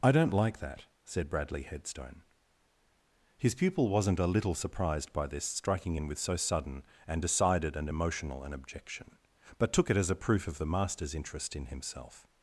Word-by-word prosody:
'I 130 - +10
don't 155 -5 +6
like 110 +2 +3
that,' - - -10 0.2
said - - -3
Bradley - - -3
Headstone. 65 -2 -10 1.1
His 120 - +3
pupil 180 - +3
wasn't 100 -2 +3
a 90 - +4
little 95 -1 +2
surprised 75 -2 -2
by 75 -1 -1
this 70 +1 -5
striking 95 -3 -1
in 75 -2 -3
with 75 0 -6
so 90 -2 0
sudden 70 -5 -1 0.2
and 80 +1 -3
decided 85 -2 +3
and 75 0 -4
emotional 75 -3 -3
an 70 +1 -9
objection, 65 -2 -11 0.4
but - - +2
took - - +5
it - - +5
as 95 -2 +3
a 95 - +2
proof 95 +1 +1
of 80 -3 -7
the 80 - -2
master's 90 +3 -1
interest - - -5
in 70 -2 -8
himself. 60 0 -10
85 Hz, 185 wpm, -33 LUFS, 75-100 Hz, 1.1 s, I